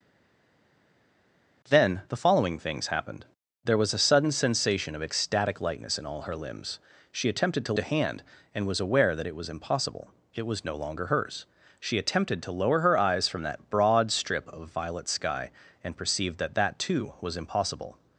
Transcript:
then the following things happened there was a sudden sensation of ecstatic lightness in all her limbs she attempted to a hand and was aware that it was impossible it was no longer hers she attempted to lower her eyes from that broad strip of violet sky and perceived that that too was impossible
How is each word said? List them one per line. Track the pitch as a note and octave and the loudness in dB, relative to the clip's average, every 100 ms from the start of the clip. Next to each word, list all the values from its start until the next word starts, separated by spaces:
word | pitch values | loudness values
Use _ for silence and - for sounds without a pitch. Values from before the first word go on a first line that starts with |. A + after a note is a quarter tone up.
| _ _ _ _ _ _ _ _ _ _ _ _ _ _ _ _ - | _ _ _ _ _ _ _ _ _ _ _ _ _ _ _ _ 4
then | D3 G#2+ F#2 - | 6 6 2 -4
the | A#2+ | 2
following | E3+ F#3+ F#2+ E2 | 4 4 4 -2
things | D#2+ C#2+ - | -4 -6 -4
happened | D#2 A#1+ G#1+ - _ _ _ | -4 -4 -16 -18 _ _ _
there | - A2 | 0 2
was | G#2+ | 2
a | G#2+ - | 2 4
sudden | C#3+ D3+ | 6 4
sensation | C#3 B2+ A2+ A#2 G2 - D2+ | 0 0 2 0 0 -2 -6
of | |
ecstatic | D#2+ - - G#2 G2+ F#2+ | -4 -4 0 0 0 -2
lightness | E2+ C#2+ G#1 - | -4 -4 -6 -6
in | |
all | D2+ D2+ | -6 -8
her | - D#2+ | -8 -8
limbs | C#2 G#1+ - - _ - _ | -8 -10 -12 -14 _ -20 _
she | - A#2+ | -2 -2
attempted | G#2 F3+ D#3 A2 | 2 0 0 0
to | G#2 | -2
a | |
hand | - D3+ F#2+ A1+ - - _ | 0 0 0 -4 -14 -20 _
and | A2 G2 | -6 -2
was | F#2 | -2
aware | F#2+ C3+ G#2+ D#2+ | 2 4 4 0
that | E2+ | -6
it | D#2+ | -8
was | E2+ | -10
impossible | D#2+ - C3+ - - - _ _ - | -10 -4 -2 -2 -8 -18 _ _ -8
it | |
was | A2+ G#2+ D#2+ | -4 -4 -6
no | D2+ | -6
longer | D2 D#2 F2+ | -6 -6 -2
hers | C#3+ - - - _ - _ | -2 -2 -12 -16 _ -20 _
she | - A2 | -2 -2
attempted | - F#3 G3 F2+ | 0 0 0 -2
to | - | -4
lower | F2+ G2+ D#3+ | 0 2 4
her | F3 D3 | 4 4
eyes | G2 F#2 - | 4 2 0
from | F#2 | -2
that | D#2 B1 - | -4 -6 -2
broad | G#2 G#2 A2+ A2+ | 4 6 6 4
strip | - - E2+ - | -2 -2 -4 -4
of | E2 E2 | -14 -8
violet | E2+ E2+ F2 - | -6 -4 -6 -6
sky | - F2 C2+ B1+ - - _ F2+ | -4 -2 -4 -8 -14 -20 _ -10
and | E2 | -6
perceived | - - F2+ E2 | -4 -2 -2 -2
that | D#2+ - | -2 2
that | G2 - | 0 -2
too | - E3+ G#2+ - | -2 -2 -2 -6
was | F2+ E2+ | -6 -6
impossible | E2 G#2 G2 - - - _ | -4 -2 -2 -6 -12 -14 _